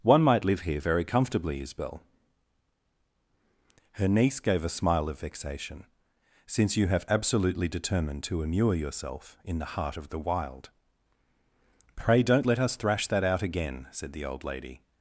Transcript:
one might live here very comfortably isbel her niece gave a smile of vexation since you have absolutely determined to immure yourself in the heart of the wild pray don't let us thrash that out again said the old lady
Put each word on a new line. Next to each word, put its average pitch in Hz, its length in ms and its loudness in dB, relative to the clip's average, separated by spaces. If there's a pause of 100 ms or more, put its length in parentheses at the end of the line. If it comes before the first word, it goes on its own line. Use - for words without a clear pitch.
one 143 220 8
might 120 220 4
live 95 160 2
here 76 180 -2
very 82 260 2
comfortably 85 560 0
isbel - 400 -10 (1900)
her 98 140 0
niece 113 320 2
gave 92 260 0
a 85 40 -2
smile 82 400 0
of 73 100 -10
vexation 73 640 -10 (640)
since 107 280 2
you 104 120 4
have 90 200 2
absolutely 92 600 0
determined 78 560 -2
to 85 180 -4
immure 92 320 2
yourself 71 680 -6
in 85 160 -4
the 76 60 -4 (120)
heart 78 220 -4
of 76 120 -12
the 82 100 -6
wild 76 500 -6 (1300)
pray 120 280 4
don't 123 240 4
let 120 140 2
us 127 180 -2
thrash 104 300 0
that 98 180 0
out 92 180 2
again 78 480 -4
said 71 220 -12
the 73 120 -8
old 67 200 -8
lady 65 380 -10 (180)